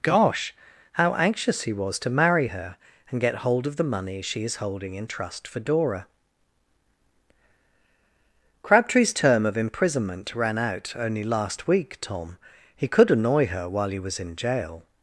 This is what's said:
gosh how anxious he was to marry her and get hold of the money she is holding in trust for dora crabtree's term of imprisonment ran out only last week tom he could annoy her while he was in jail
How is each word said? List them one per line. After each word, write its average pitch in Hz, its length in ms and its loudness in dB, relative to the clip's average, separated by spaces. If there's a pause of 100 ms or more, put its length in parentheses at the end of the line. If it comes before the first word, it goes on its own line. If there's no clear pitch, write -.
gosh - 520 2 (380)
how 175 200 2
anxious - 480 0
he 110 120 -4
was 98 260 -4
to - 100 -4
marry 156 380 4
her 92 320 -10 (320)
and 127 100 -4
get 117 160 0
hold 123 320 0
of 147 80 -6
the 165 80 -2
money 95 380 -4
she 107 220 -6
is 113 140 -6
holding 98 360 -6
in 104 140 -8
trust - 400 -10
for - 120 -10
dora 123 480 -2 (2500)
crabtree's 226 500 6
term 117 320 4
of 104 120 0
imprisonment 113 760 -2
ran 113 220 -2
out 113 380 -4
only 110 280 -4
last 107 440 -4
week 175 320 0
tom 87 380 -10 (380)
he 139 120 -4
could 214 240 6
annoy 123 360 4
her 90 220 -6
while 101 200 0
he 98 100 -4
was 95 200 -8
in 87 160 -10
jail 85 500 -6 (180)